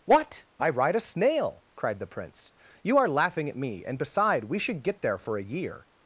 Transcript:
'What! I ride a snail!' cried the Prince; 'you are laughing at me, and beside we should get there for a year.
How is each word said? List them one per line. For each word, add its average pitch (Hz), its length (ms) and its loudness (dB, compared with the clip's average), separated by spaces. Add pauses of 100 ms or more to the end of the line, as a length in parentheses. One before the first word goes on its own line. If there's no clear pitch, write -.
'What! 302 420 2 (100)
I 135 140 2
ride 135 240 2
a 226 40 2
snail!' 220 640 0 (120)
cried 107 240 -4
the 98 80 -6
Prince; - 440 -12 (320)
'you 240 140 4
are 262 100 6
laughing 156 420 0
at - 60 -10
me, 113 300 -6
and 131 140 -6
beside 165 460 0
we 135 120 -4
should 196 240 -4
get 196 200 -4
there 104 180 -2
for 110 180 -4
a 101 60 -4
year. 113 420 -8 (200)